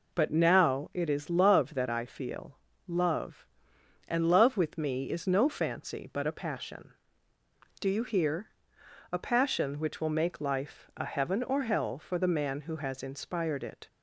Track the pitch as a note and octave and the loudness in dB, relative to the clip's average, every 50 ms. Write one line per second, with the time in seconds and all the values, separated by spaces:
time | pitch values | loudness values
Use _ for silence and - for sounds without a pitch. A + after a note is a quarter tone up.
0 | _ _ _ - D#3 - - D#3+ E3+ E3 F3+ F#3+ F3 C#3+ C3 C#3 D3 - _ F3+ | _ _ _ 0 0 2 2 4 4 6 6 6 6 4 2 0 -4 -6 _ -2
1 | E3+ D3+ C#3+ D3 D3 - E3+ F3 F#3 G3+ G3+ E3 B2+ A#2 B2+ C3 B2+ B2 A#2 A#2 | 0 0 -2 -2 -2 -2 2 4 6 6 6 6 4 2 -2 -2 -2 0 -2 -4
2 | A#2+ B2 - - B2+ A#2+ - - - C3+ C3+ _ _ _ _ _ _ - E3+ F3 | -4 -6 -8 -8 -6 -6 -6 -8 -10 -12 -18 _ _ _ _ _ _ -4 0 0
3 | F3+ F3 D3+ B2 A#2+ - - - - _ _ _ _ _ _ _ _ _ _ _ | 2 2 2 0 -2 -6 -10 -18 -20 _ _ _ _ _ _ _ _ _ _ _
4 | _ - - E3 E3 E3 E3+ F#3+ A3 B3+ - G#3 E3+ D3+ - - D3+ C#3+ B2+ C3 | _ -4 -2 0 4 4 6 6 6 6 4 2 -2 0 0 -4 -2 -2 -2 -2
5 | C#3 - - E3+ - F#3+ F3+ F#3+ B3 D4+ - - E3 C3+ A#2 C3 - - - - | -2 -2 -4 -2 0 2 2 4 2 2 0 -2 -2 -2 -2 -6 -8 -8 -8 -8
6 | - - _ C#3+ C#3 D3+ D3+ - - D#3+ C3+ B2 - - - - - - _ _ | -8 -6 _ -4 -4 -4 -4 -4 -6 -6 -6 -6 -10 -12 -12 -14 -16 -18 _ _
7 | _ _ _ _ _ _ _ _ _ _ _ _ - _ _ - - G3 F#3+ G#3+ | _ _ _ _ _ _ _ _ _ _ _ _ -20 _ _ -4 -2 -2 0 -2
8 | A#3+ - - F#3 D#3+ D3 D3+ F3+ A3 _ _ _ _ _ _ _ - - - - | -2 0 0 2 2 2 0 -2 -6 _ _ _ _ _ _ _ -20 -20 -20 -20
9 | - - - F3 - - A#3+ A#3+ C#4 C4+ - - D3+ C#3 C#3+ D3 D#3 D3+ - - | -10 -6 -6 -6 -2 0 2 2 2 0 0 -2 -2 -2 -2 -2 -4 -4 -2 -2
10 | D#3+ D#3 D3+ D#3 D#3+ F3 - - D3+ C#3 C#3 C3+ C#3+ - - - - - _ - | -2 0 0 0 0 0 -2 -4 -2 -2 0 -2 -2 -6 -12 -20 -20 -20 _ -8
11 | C#3 - - C#3+ C3+ D3+ F#3 A#3 B3 - C4 C#4+ C4 A3 G#3+ - - G#2+ A#2 D3 | -8 -4 -2 -2 -2 0 -2 -2 -2 -2 -2 -2 0 0 0 0 0 -2 -4 -6
12 | - - F#3 E3+ F#3 F3+ E3+ D3+ D3 C#3 C3+ C#3+ C#3 D#3+ D#3+ C#3+ D3 C3+ C3 - | -6 -4 -2 0 2 2 2 2 0 0 -2 -4 -4 -6 -6 -4 -4 -6 -4 -6
13 | - C3 C3+ - - _ F3+ E3+ E3 E3 D3 C3+ C3 A2 - _ - _ _ _ | -8 -8 -8 -10 -8 _ -4 -2 -2 -2 -2 -2 -4 -8 -10 _ -20 _ _ _